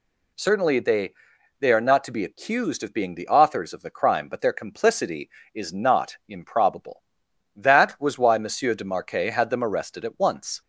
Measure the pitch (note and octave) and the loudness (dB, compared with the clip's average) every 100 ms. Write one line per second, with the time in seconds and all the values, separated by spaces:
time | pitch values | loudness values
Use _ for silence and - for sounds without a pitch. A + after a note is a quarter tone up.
0 | _ _ _ - - G#3 E3+ C3 A#2+ A2 | _ _ _ -6 0 2 2 2 2 0
1 | F#2+ _ _ _ _ _ C3+ A2 B2 C3+ | -2 _ _ _ _ _ 2 4 4 2
2 | - A2+ F2+ - - A#3 G#3+ A#2+ A2 A2+ | 2 -6 -6 -8 -6 -4 -4 -6 -6 -4
3 | F#2+ E2+ - B2+ D3+ A2 E2 E2+ E2 - | -6 -8 2 4 4 2 -8 -12 -14 0
4 | C3 E2+ D2 - B2+ - A2 - A3+ - | 2 2 -4 -2 -2 -2 -14 0 0 2
5 | G2+ D#2 C#2 - _ A2 F2 F#2+ B2+ G#2+ | -6 -8 -12 -20 _ -10 -8 -2 2 2
6 | - - _ F#2+ E2 A2+ G2 E2+ - - | 0 -14 _ -18 -4 2 2 0 -18 -20
7 | _ _ _ _ _ G#2 B2 C#3+ - - | _ _ _ _ _ -2 4 6 4 -2
8 | C#3+ B2+ B2 A2 G#2+ - B2+ G#2+ G2 F#2 | -6 2 2 2 -2 -4 -4 -4 -4 -6
9 | - G2 G2 A2+ A2+ B2 A#2 F2+ - F2+ | -4 -4 -2 -2 -2 -2 -2 -4 -6 -10
10 | A2+ _ F#3 F2 - - | -12 _ -2 -2 -12 -14